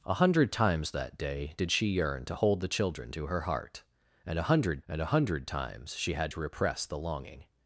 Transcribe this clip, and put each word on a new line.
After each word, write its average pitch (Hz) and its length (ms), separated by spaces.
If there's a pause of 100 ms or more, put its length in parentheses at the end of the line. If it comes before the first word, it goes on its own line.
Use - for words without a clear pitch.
A 95 100
hundred 165 360
times 85 400
that 65 260
day 71 400
did 87 140
she - 140
yearn 80 400
to - 80
hold 101 260
the 90 80
children 85 440
to 76 160
her 85 140
heart, - 420 (420)
and 82 140
a 82 100
hundred 101 380
and 78 140
a 85 100
hundred 95 360
times 60 480
she 85 200
had 78 180
to 80 100
repress - 460
the 73 140
longing. 76 460 (200)